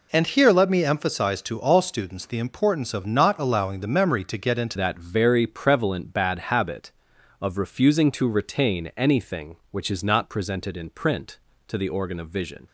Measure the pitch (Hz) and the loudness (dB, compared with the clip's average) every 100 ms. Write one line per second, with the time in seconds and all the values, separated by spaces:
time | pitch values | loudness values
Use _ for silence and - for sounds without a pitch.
0 | _ 160 170 269 269 180 185 185 151 151 | _ 0 0 4 6 6 4 2 2 0
1 | 160 - 101 98 - 113 131 180 180 - | -2 0 0 0 -6 -4 4 2 2 -6
2 | 95 92 - 117 123 - 208 170 120 104 | -6 -10 -8 -6 -6 0 0 0 -4 -6
3 | 98 120 175 196 135 110 95 95 101 156 | 0 4 4 2 0 0 0 -4 -2 0
4 | 190 117 92 104 123 120 117 95 92 85 | 2 0 -4 -4 -2 0 -2 -2 -2 -4
5 | 87 104 117 123 113 - 139 139 104 92 | -4 2 4 4 2 0 2 2 0 -4
6 | - 104 92 90 - 123 87 60 - _ | -4 -2 -2 -2 -2 -2 -2 -6 -14 _
7 | _ _ _ _ 98 92 92 - 135 147 | _ _ _ _ -6 -2 -4 2 4 6
8 | 151 - 127 104 - - 131 90 82 - | 2 2 0 0 -2 -2 0 -2 -6 -2
9 | 135 131 - 87 76 85 _ 101 - 95 | 2 2 0 -10 -10 -18 _ -8 -4 -4
10 | 101 110 - 107 90 95 98 85 82 - | 2 0 0 -6 -4 -4 -6 -8 -12 -2
11 | 160 101 67 - _ _ - 104 95 92 | -2 -2 -6 -20 _ _ -8 -4 -4 -4
12 | 92 87 82 95 82 71 - | -4 -6 -6 -6 -6 -12 -18